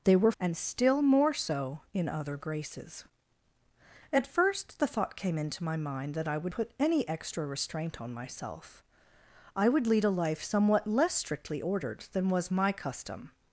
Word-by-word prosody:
They 190 -2 +8
were 225 +4 +6
and 175 -2 -1
still 260 - +3
more 285 +2 +6
so 140 - -3
in 180 -5 -1
other 145 -2 -4
graces. 150 0 -8 1.1
At 275 -2 +4
first 385 +7 +1
the 295 - +3
thought 215 -7 -3
came 185 -4 -2
into 150 +3 -4
my 160 0 -2
mind 145 -2 -5
that 160 -1 -3
I 150 0 -1
would 180 +3 -5
put 225 +5 -4
any 300 -1 +2
extra 160 0 -4
restraint 155 +3 -4
on 120 +1 -8
myself, 120 +2 -11 0.7
I 200 +3 +5
would 265 0 +3
lead 220 -1 +4
a 210 - +5
life 165 -5 -1
somewhat 210 +1 +3
less 280 +11 +3
strictly 150 0 -3
ordered 195 +3 -3
than 190 0 +1
was 180 -1 0
my 190 +2 +3
custom. 195 - -9
185 Hz, 175 wpm, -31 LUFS, 155-225 Hz, 1.1 s, They